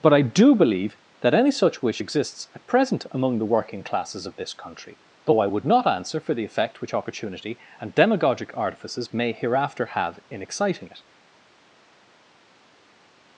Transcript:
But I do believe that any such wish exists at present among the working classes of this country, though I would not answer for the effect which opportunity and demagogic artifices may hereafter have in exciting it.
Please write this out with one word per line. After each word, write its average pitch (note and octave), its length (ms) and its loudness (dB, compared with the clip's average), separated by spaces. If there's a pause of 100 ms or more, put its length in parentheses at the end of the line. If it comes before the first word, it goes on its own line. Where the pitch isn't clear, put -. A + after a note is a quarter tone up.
But D3+ 120 6
I D3 80 6
do G3+ 340 6
believe G#2+ 420 2 (220)
that B2 140 2
any B3 180 4
such - 320 0
wish A2+ 180 -2
exists - 560 -6
at - 120 -20
present B3+ 440 0
among C3 280 -2
the A2 60 0
working G#2+ 380 -2
classes F#2 440 -8
of F2+ 100 -14
this - 160 -10
country, - 460 -18 (260)
though A2 160 4
I G2+ 60 2
would G2+ 200 -2
not A#3+ 220 4
answer B2 340 -2
for D#3 140 -4
the A2+ 100 -4
effect A2+ 360 -4
which A#2+ 120 -8
opportunity G#2+ 680 -8 (220)
and G#2+ 140 -10
demagogic D#3+ 600 2
artifices G#2+ 580 -6
may A#2 200 -2
hereafter C3 540 -2
have F2 320 -4 (100)
in G2+ 140 -12
exciting F3+ 460 -6
it. - 120 -20 (2250)